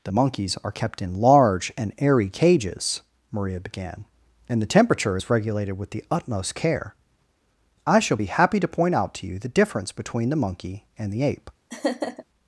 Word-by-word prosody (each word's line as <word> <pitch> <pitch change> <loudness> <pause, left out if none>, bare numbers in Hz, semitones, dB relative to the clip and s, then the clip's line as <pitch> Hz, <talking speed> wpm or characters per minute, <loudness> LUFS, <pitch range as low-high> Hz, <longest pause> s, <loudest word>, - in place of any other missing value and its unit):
"The 100 - -8
monkeys 100 -3 0
are 105 - -5
kept 110 0 -6
in 95 0 -6
large 120 -7 +6
and 100 -3 -5
airy 135 -8 +3
cages," 160 - +2 0.3
Maria 95 -3 -5
began; 100 +1 -11 0.4
"and 115 -3 -1
the 105 - -3
temperature 185 - +4
is 95 +5 -6
regulated 105 -4 -1
with 100 - -9
the - - -9
utmost 95 -2 -3
care. - - -2 0.9
I 215 - +7
shall 150 - +1
be 105 -2 -3
happy 180 - +3
to 170 -4 0
point 170 +2 +1
out - - -1
to 95 - -10
you 95 - -8
the 115 - -8
difference 200 - +1
between 120 0 -4
the 155 -1 0
monkey 95 0 -7
and 105 -2 -6
the 120 - -3
ape. 145 -4 -2
110 Hz, 180 wpm, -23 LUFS, 95-140 Hz, 0.9 s, I